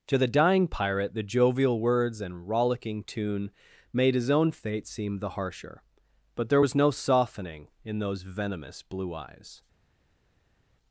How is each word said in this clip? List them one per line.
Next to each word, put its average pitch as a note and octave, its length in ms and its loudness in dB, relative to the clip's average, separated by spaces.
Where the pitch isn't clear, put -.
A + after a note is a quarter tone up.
To C#3 100 2
the B2+ 100 4
dying E3+ 400 4
pirate G2 460 -2
the G#2+ 100 -4
jovial B2 560 4
words A#2+ 420 0
and F2+ 260 -8
rollicking A2+ 560 0
tune G#2 480 -4
made B2+ 220 4
his A#2+ 140 0
own D#3 220 4
fate G#2+ 360 -6
seem G2+ 320 -4
the G2 120 -4
harsher, - 520 -8
but A#2 140 -2
there C#3+ 120 6
was C#3+ 160 4
no D3 160 4
softening G2+ 800 -2
in G#2+ 140 -6
those G2 240 -4
venomous F#2+ 600 -6
blue F#2+ 320 -8
eyes. - 480 -14